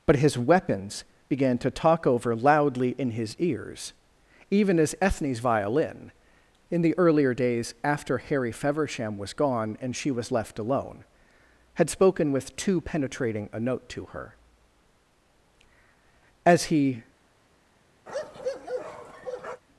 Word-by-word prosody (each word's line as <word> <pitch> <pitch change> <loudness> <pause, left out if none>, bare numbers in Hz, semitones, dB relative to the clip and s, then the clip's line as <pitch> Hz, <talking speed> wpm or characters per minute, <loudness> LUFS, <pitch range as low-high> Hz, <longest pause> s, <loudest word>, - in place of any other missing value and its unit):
But 160 -3 +6
his 145 -3 +3
weapons 120 - +1 0.3
began 135 -4 +2
to 130 +2 -1
talk 165 +2 +3
over 120 -1 +2
loudly 130 -1 +3
in 135 -3 -2
his 110 -1 -6
ears, 175 0 -4 0.6
even 195 -3 +4
as 155 +1 +2
Ethne's 155 -10 0
violin, 110 -5 -1 0.6
in 170 0 0
the 165 -1 +2
earlier 150 -7 +5
days 120 -1 -1
after 145 0 -1
Harry 135 -7 -2
Feversham 140 -5 -3
was 100 -1 -9
gone 115 -7 -1
and 125 -2 -6
she 150 - -2
was 120 -5 -5
left - - -3
alone, - - -4 0.7
had 170 -4 +2
spoken 180 -5 +3
with 135 0 -4
too 185 -5 0
penetrating 115 - -4
a 110 - -9
note 125 +2 -4
to - - -10
her. - - -13 2.1
As 175 -1 +7
he 135 -8 +1
135 Hz, 120 wpm, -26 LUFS, 120-160 Hz, 2.1 s, As